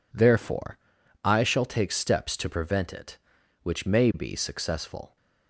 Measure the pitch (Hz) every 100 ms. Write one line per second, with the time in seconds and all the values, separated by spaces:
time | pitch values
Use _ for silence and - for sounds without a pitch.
0 | _ - 117 117 - - - - _ _
1 | _ _ 101 107 123 135 123 - 98 -
2 | - 87 - - 90 - 82 98 90 -
3 | - - _ _ _ _ 90 85 - 107
4 | 123 85 60 - - - - 82 - -
5 | - _ _ _